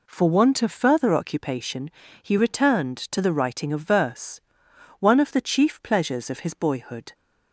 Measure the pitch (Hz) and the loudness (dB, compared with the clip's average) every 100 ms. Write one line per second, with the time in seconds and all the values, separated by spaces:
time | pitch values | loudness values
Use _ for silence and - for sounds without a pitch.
0 | _ - 175 175 247 262 226 - 247 311 | _ 0 2 4 4 2 -2 0 2 4
1 | 240 160 - - - 127 - 131 143 _ | 4 0 0 -8 -6 -8 -8 -10 -10 _
2 | - - - 202 233 - 277 220 135 127 | -20 -20 -2 0 0 2 2 2 -2 -6
3 | - - 190 151 127 - 143 151 156 202 | -6 -2 0 0 -2 -2 -4 -6 0 0
4 | 131 107 - - _ _ _ _ - _ | 0 -6 -12 -14 _ _ _ _ -20 _
5 | 202 254 294 269 - - 302 - - 208 | 4 4 2 -2 -2 0 0 0 -2 -2
6 | - 123 - 135 170 - 160 131 - 117 | 0 -6 -6 -6 -8 -4 -4 -4 -8 -14
7 | - _ _ _ _ | -14 _ _ _ _